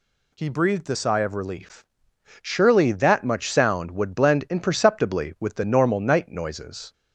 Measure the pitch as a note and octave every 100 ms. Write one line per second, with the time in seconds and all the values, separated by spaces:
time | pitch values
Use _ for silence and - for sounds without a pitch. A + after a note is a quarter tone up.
0 | _ _ _ _ D#3 C3+ F3+ G3+ - B2
1 | A#2+ G#2+ G#2 G2+ F#2+ F2+ - - _ _
2 | _ _ _ - - - G#3+ A3+ C#3 G2
3 | C#3+ G#3 B2 A2 - - A#2+ F#2 E2+ F2+
4 | G2+ F#2+ C#3 D3 - F3+ F#3 E3 A3 G#3+
5 | G#2+ F#2 D2 - G#2+ - G#2 B2+ B2+ G2+
6 | G#2+ D#3+ - - E2 E2 C2+ - - _
7 | _